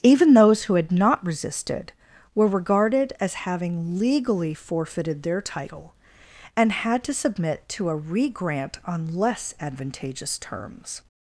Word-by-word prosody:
Even 285 +5 +9
those 215 -2 +8
who 195 - +1
had 170 0 +1
not 195 +4 +4
resisted 165 -4 -5 0.4
were 215 0 +5
regarded 205 +7 +2
as 195 -2 -2
having 175 -1 -4
legally 230 - 0
forfeited 160 -1 -5
their 170 +5 -2
title - - -10 0.6
and 225 -1 +5
had 230 +4 -1
to 290 - -4
submit 195 - -3
to 190 -5 -3
a 160 - -2
re 175 - -2
grant 150 - -5
on 165 -2 -5
less 215 +5 -2
advantageous 135 -2 -7
terms. - - -12
180 Hz, 140 wpm, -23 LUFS, 165-220 Hz, 0.6 s, Even